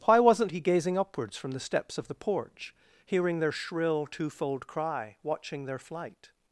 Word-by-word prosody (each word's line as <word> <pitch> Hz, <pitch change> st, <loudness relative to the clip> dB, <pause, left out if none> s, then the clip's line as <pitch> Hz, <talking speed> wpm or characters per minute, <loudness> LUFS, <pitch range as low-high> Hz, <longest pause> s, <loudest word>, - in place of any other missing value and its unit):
Why 225 Hz, +1 st, +10 dB
wasn't 230 Hz, -3 st, +7 dB
he 180 Hz, -, -4 dB
gazing 180 Hz, +2 st, +3 dB
upwards 195 Hz, -, -2 dB
from 135 Hz, -, -7 dB
the 130 Hz, -, -5 dB
steps -, -, -2 dB
of -, -, -7 dB
the -, -, -8 dB
porch, -, -, -4 dB, 0.3 s
hearing 180 Hz, -3 st, +1 dB
their 155 Hz, -1 st, +2 dB
shrill 160 Hz, -2 st, -1 dB
twofold 145 Hz, -4 st, -4 dB
cry, 155 Hz, -10 st, -4 dB
watching 150 Hz, -2 st, -5 dB
their 135 Hz, -1 st, -6 dB
flight? 165 Hz, +5 st, -12 dB
160 Hz, 175 wpm, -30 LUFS, 145-180 Hz, 0.3 s, Why